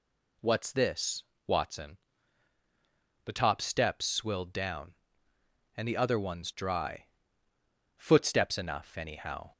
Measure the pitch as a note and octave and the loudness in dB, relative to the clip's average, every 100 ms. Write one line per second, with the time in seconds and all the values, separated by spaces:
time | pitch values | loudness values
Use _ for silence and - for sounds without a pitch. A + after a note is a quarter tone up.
0 | _ _ _ _ A2 A2 - C3 A2+ D#2+ | _ _ _ _ 2 2 2 2 2 0
1 | - - _ _ - F2 D2+ - D2 F2+ | -4 -6 _ _ 0 2 2 -8 -12 -16
2 | _ _ _ _ _ _ _ _ _ _ | _ _ _ _ _ _ _ _ _ _
3 | _ _ - - A2+ G2+ - - A2+ - | _ _ -10 2 2 2 0 2 2 0
4 | - - G#2+ G2 F2+ F#2+ F#2+ D#2+ E2+ _ | -2 -2 -2 -4 -4 -4 -4 -4 -10 _
5 | _ _ _ _ _ _ _ - A2+ G2+ | _ _ _ _ _ _ _ -6 -2 0
6 | B2 A#2 F#2+ F2 E2+ - F#2+ F2+ D2+ - | 2 2 0 -6 -10 -6 -2 0 -2 -8
7 | _ _ _ _ _ _ _ _ _ _ | _ _ _ _ _ _ _ _ _ _
8 | - D#3 - A#2+ G2 - F2 D2 - - | 6 6 6 2 2 -2 -4 -6 -8 -10
9 | D#2+ D#2 D#2 D2 E2 | -10 -8 -8 -8 -10